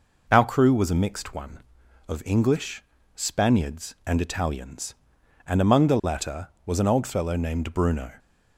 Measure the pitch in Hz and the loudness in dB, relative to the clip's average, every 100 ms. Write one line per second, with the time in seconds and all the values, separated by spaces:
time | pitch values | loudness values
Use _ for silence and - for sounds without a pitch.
0 | _ _ _ 113 117 - 131 123 92 85 | _ _ _ 4 4 4 4 4 2 2
1 | 98 - - 78 69 - _ _ _ _ | 0 -4 -12 -12 -14 -18 _ _ _ _
2 | - 78 - 104 117 151 - - _ _ | -10 -10 0 2 2 0 -4 -14 _ _
3 | _ - - - 107 117 73 80 - - | _ -10 -6 0 2 2 0 -8 -16 -14
4 | - 85 87 - 82 69 65 69 - - | -2 -2 -2 -4 -4 -4 -10 -14 -14 -16
5 | _ _ _ _ - 92 95 131 151 127 | _ _ _ _ -4 2 4 4 4 2
6 | 87 73 - 73 92 _ - 87 101 127 | 0 -6 -8 -10 -14 _ -6 0 2 0
7 | 127 - 82 85 82 82 80 - 85 78 | -2 -4 -2 -2 -2 -4 -4 0 0 0
8 | 64 - _ _ _ | -6 -16 _ _ _